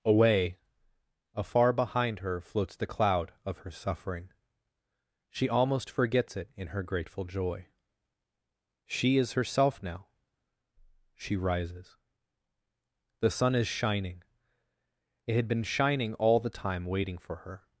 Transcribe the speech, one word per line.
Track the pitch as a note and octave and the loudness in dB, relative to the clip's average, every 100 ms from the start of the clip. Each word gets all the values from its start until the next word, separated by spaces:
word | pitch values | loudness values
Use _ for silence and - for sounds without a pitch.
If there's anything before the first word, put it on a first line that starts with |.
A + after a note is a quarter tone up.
Away, | A2 G#2+ A2+ G#2 F2+ F2+ _ _ _ _ _ _ _ | 6 6 6 4 0 -6 _ _ _ _ _ _ _
afar | G#2 - A#2+ B2 | -8 -2 4 4
behind | B2 A#2+ B2 A#2+ G#2+ | 4 0 0 -2 -4
her | F#2+ F2+ | -4 -6
floats | - A2 F#2+ | -4 -2 -2
the | - G#2 | -4 -8
cloud | - G#2 F2+ E2 _ | 0 2 2 -2 _
of | - F#2 | -10 -8
her | F#2 | -12
suffering. | - G2 F2 - F2 F2+ _ _ _ _ _ _ _ _ _ _ | -6 -6 -4 -6 -10 -12 _ _ _ _ _ _ _ _ _ _
She | - - | -4 0
almost | A#2+ C3 C3+ - | 2 2 0 -2
forgets | - A#2+ B2+ - | -2 2 2 0
it | G2 - | -8 -10
in | - D#2 | -10 -6
her | G2 | -6
grateful | F2+ F2+ E2 - | -2 -4 -4 -8
joy. | F2+ F#2+ F#2 F2+ F#2 _ _ _ _ _ _ _ _ _ _ _ | -6 -4 -4 -4 -12 _ _ _ _ _ _ _ _ _ _ _
She | _ - B2 C3+ | _ -2 2 2
is | A#2+ | 0
herself | - A#2+ - C#3 - | -2 -2 2 0 0
now. | F#2 F#2 - _ _ _ _ _ _ _ - _ _ | -10 -10 -14 _ _ _ _ _ _ _ -20 _ _
She | _ - | _ -4
rises. | G2+ F#2 F2 E2+ F2 - _ _ _ _ _ _ _ _ _ _ _ _ _ | -2 0 -2 -4 -10 -18 _ _ _ _ _ _ _ _ _ _ _ _ _
The | A2+ | 0
sun | - B2+ | 4 2
is | B2+ A2+ | 4 0
shining. | - A2 G2+ F#2 F2 _ _ _ _ _ _ _ _ _ _ - | 0 0 0 -4 -10 _ _ _ _ _ _ _ _ _ _ -2
It | |
had | A#2 A2+ | 0 0
been | A#2 | -2
shining | G#2+ - C#3 C#3 A2+ | 0 2 2 2 -2
all | A2 A2 A2+ | 2 4 4
the | A2+ | 2
time | - G2 F2+ | -4 -4 -2
waiting | F2+ F#2+ F#2+ F2 | -2 -2 -2 -4
for | - | -10
her. | E2+ F2+ F#2 _ _ | -10 -10 -16 _ _